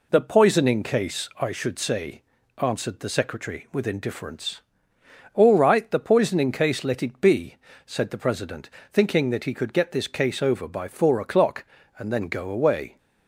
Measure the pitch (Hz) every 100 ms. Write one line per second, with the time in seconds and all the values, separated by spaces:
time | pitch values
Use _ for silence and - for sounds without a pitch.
0 | _ 156 131 220 214 170 131 113 98 123
1 | 92 - - - 120 98 123 87 - 107
2 | 80 - _ _ _ - 135 110 - 95
3 | 104 - 123 - - 82 - 143 120 98
4 | 113 - 78 80 - - _ _ _ _
5 | _ - - - 226 196 139 220 - 151
6 | - 226 202 180 135 - 156 131 135 127
7 | 131 - 190 120 85 - _ - _ -
8 | 151 110 131 95 90 80 - - - -
9 | 208 170 131 117 - 117 113 175 170 139
10 | - - 135 - 139 117 82 92 90 -
11 | 160 117 98 185 160 - - _ _ -
12 | 107 117 90 92 92 101 151 90 65 _
13 | _ _